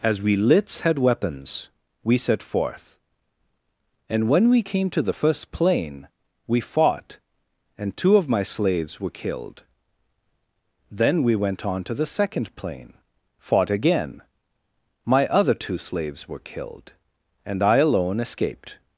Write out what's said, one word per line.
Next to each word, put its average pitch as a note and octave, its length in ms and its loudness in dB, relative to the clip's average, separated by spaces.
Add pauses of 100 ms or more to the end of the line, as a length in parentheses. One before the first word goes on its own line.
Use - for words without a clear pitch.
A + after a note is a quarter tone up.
"'As G#2+ 180 0
we G#2 140 2
lits B2+ 460 2
had E3 160 2
weapons, F2+ 720 -2 (340)
we A#2+ 140 2
set A2+ 240 0
forth; - 560 -6 (1120)
and A2 180 0
when F3+ 220 4
we A#3+ 140 4
came F#3+ 260 -2
to E3+ 120 -2
the G2 120 -2
first - 400 -2
plain F2 560 -2 (400)
we A#2 140 2
fought, - 560 0 (600)
and G2+ 200 -6
two G3 180 4
of F3 140 2
my A2 120 2
slaves F#2 600 -2
were F#2+ 100 -4
killed. B1+ 540 -10 (1200)
Then A#2+ 340 2
we A#2 120 4
went G2 300 -2
on F#2+ 180 -2
to A#2+ 100 -6
the C#3 120 -2
second E3+ 500 -2
plain, C2 380 -10 (440)
fought G#2 320 2
again; G#2 520 0 (840)
my C3 220 2
other E3 260 2
two - 240 -4
slaves D#2 520 -6
were C#2+ 100 -8
killed, - 540 -14 (520)
and G2 160 -4
I G#2+ 180 6
alone G#2+ 420 2
escaped. - 580 -6 (180)